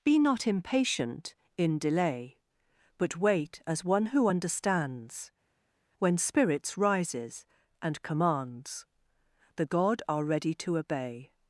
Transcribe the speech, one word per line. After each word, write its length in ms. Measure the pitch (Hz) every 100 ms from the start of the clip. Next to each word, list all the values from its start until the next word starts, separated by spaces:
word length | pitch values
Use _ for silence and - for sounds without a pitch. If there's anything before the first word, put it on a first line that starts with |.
Be 140 | - 302
not 300 | 294 254 233
impatient 880 | 196 - 262 254 - 120 - - _ _ -
in 200 | 170 156
delay, 640 | 151 165 175 123 123 _ _ _ _ _ _ _
But 200 | 175 165
wait 440 | 208 190 147 - -
as 160 | 160
one 240 | 180 196 214
who 200 | 277 220
understands; 1040 | 185 175 - 202 180 139 127 117 - - _ _ _ _ _ _ _
When 180 | 185 175
spirits 600 | - 302 226 147 - -
rises 720 | 202 190 170 123 117 - _ _ _ _
and 220 | 165 151
commands, 840 | - 156 170 143 127 120 135 - - _ _ _ _ _ _
The 100 | -
god 380 | 156 175 190 226 -
are 160 | 151
ready 280 | 151 151 160
to 220 | 160 - 165
obey. 560 | 151 151 127 120 131 _